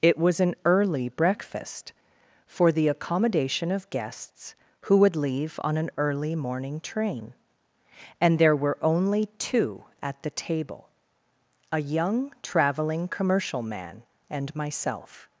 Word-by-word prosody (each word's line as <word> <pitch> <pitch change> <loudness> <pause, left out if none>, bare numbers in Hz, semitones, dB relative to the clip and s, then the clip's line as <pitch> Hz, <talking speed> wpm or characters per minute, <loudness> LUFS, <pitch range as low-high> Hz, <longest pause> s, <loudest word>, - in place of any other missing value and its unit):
It 170 +1 +6
was 175 +1 +3
an 180 -2 +3
early 175 -8 +3
breakfast, 175 +9 -2 0.5
for 175 -2 +4
the 155 -1 +2
accommodation 170 - 0
of 195 0 -3
guests - - -8 0.3
who 200 - +6
would 200 -3 +6
leave 145 +1 -2
on 155 +1 0
an 160 +1 -2
early 145 +1 -1
morning 135 -1 -4
train, 165 - -4 0.9
and 165 -1 +5
there 155 -2 +7
were 145 0 -1
only 195 +7 +2
two 235 +1 -1 0.2
at 140 -1 -7
the 150 - -4
table, 160 0 -5 0.8
a 155 -1 0
young 190 - -1
traveling 155 +2 +1
commercial 190 -9 0
man 105 -3 -9 0.3
and 145 +1 -6
myself. 150 0 -5
160 Hz, 130 wpm, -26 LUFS, 145-180 Hz, 0.9 s, there